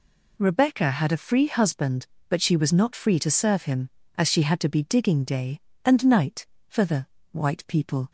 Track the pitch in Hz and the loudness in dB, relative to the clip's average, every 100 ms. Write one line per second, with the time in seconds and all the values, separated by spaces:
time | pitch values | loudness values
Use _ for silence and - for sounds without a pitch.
0 | _ _ _ _ 196 175 294 - 147 135 | _ _ _ _ 0 2 0 0 -2 0
1 | 156 160 - 247 294 - 208 - 139 127 | -2 -2 -2 0 0 0 0 0 -4 -4
2 | - - _ 175 - 170 156 175 233 - | -8 -20 _ -4 0 2 4 2 2 -2
3 | 226 170 160 - 220 196 - 131 131 - | 0 0 0 0 0 0 -2 -6 -6 -14
4 | - - 170 - 147 175 156 147 147 247 | -12 -4 0 0 0 0 0 -2 0 0
5 | 220 147 131 135 127 143 - - 262 254 | 2 0 -2 -4 -6 -10 -16 -4 2 4
6 | 262 233 131 - - - _ - 185 143 | 4 4 2 -6 -20 -20 _ -2 0 -2
7 | 131 - _ 156 147 - - 160 - 135 | -6 -18 _ -4 -4 -4 -4 -4 -2 -6
8 | 131 | -4